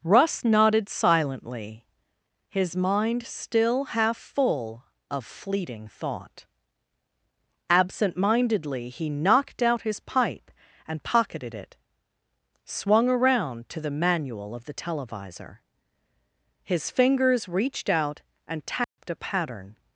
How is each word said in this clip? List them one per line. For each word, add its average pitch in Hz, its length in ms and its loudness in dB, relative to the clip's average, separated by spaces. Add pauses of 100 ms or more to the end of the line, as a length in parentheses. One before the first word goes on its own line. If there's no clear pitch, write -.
Russ 226 400 4
nodded 220 460 4
silently, 127 960 0 (640)
his 185 260 -2
mind 208 460 0
still 233 640 0 (120)
half 226 220 2
full 127 680 -2 (280)
of 139 120 -4
fleeting 139 640 -6
thought. - 580 -8 (1200)
Absent 185 480 2
mindedly 185 720 0
he 151 220 -4
knocked 185 500 2
out 240 220 0
his 214 160 -4
pipe - 500 -2 (380)
and 156 160 -6
pocketed 127 500 0
it, - 240 -12 (880)
swung 220 440 2
around 233 600 0
to - 100 -8
the 147 120 -4
manual 143 640 -2
of 123 100 -12
the 147 80 -10
televisor. 107 880 -8 (1000)
His - 260 -2
fingers 254 580 2
reached 190 400 -2
out 156 360 0 (240)
and 160 180 -6
tapped - 460 -8
a 160 40 -4
pattern. 117 600 -6 (200)